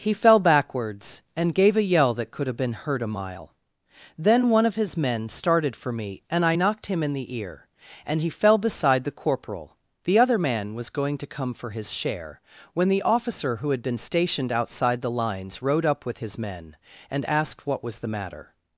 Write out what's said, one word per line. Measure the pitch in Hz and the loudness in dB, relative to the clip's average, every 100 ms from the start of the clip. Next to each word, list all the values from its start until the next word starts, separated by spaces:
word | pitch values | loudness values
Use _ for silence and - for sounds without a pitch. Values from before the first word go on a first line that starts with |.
He | 214 | 0
fell | 208 233 220 | 4 6 8
backwards, | 175 147 - 131 113 101 - - _ | 6 4 2 -4 -4 -8 -14 -18 _
and | - 170 | -2 0
gave | 160 202 214 | 4 4 4
a | |
yell | 202 170 131 | 2 4 4
that | 113 113 | 2 -6
could | - 131 | -4 -4
have | 117 | -2
been | 127 | -4
heard | 113 - 135 | -4 -4 -4
a | 113 | -2
mile. | 101 95 92 76 _ _ _ _ - - - | -4 -6 -10 -16 _ _ _ _ -20 -20 0
Then | 170 240 247 | 2 4 4
one | 220 | 4
of | 226 | 2
his | 220 208 165 | 0 -2 0
men | 139 113 110 | 0 0 -4
started | - 180 165 151 | -4 0 2 0
for | - 127 | -4 -6
me | 117 104 98 _ | -4 -6 -10 _
and | 170 | 0
I | 165 | 2
knocked | 165 185 214 - | 2 0 -2 -4
him | 180 | -2
in | 151 | -2
the | 139 127 | -4 -4
ear, | 123 95 73 _ _ - - - | -6 -8 -10 _ _ -20 -16 -4
and | 156 | -2
he | 160 | -2
fell | - 208 214 | 2 4 4
beside | 214 - 147 131 | 2 0 2 2
the | 127 - | 0 -4
corporal. | 156 131 - 95 76 _ _ _ | -2 -2 -4 -10 -10 _ _ _
The | - 202 | 2 4
other | 247 226 | 4 4
man | 156 113 104 | 0 0 -4
was | 113 120 | -8 -6
going | - 143 143 | -4 -4 -4
to | 143 | -8
come | - 127 | -6 -6
for | 120 117 | -6 -8
his | 107 107 | -8 -8
share, | - 143 98 78 76 _ - - | -6 -6 -6 -10 -16 _ -20 -8
when | - 185 | -2 2
the | 196 | 2
officer | - 233 240 - 139 113 | 2 0 0 -4 -4 -2
who | 143 | -2
had | 131 | -2
been | 127 120 | -2 -4
stationed | - 170 175 - 127 | -2 0 0 -2 -2
outside | 117 117 - 123 123 | -2 -2 0 0 0
the | 123 | -2
lines | 120 113 95 95 - | -2 -2 -4 -8 -6
rode | 135 156 | 0 2
up | 156 143 | 2 -2
with | 123 - | -4 -8
his | 110 117 | -8 -6
men | 107 90 82 78 _ - - | -6 -8 -12 -20 _ -20 -6
and | 143 139 | -6 0
asked | 151 156 - - | 0 -2 -6 -6
what | 139 | -4
was | 120 - | -4 -6
the | 113 | -6
matter. | 107 95 76 69 _ _ | -6 -6 -12 -18 _ _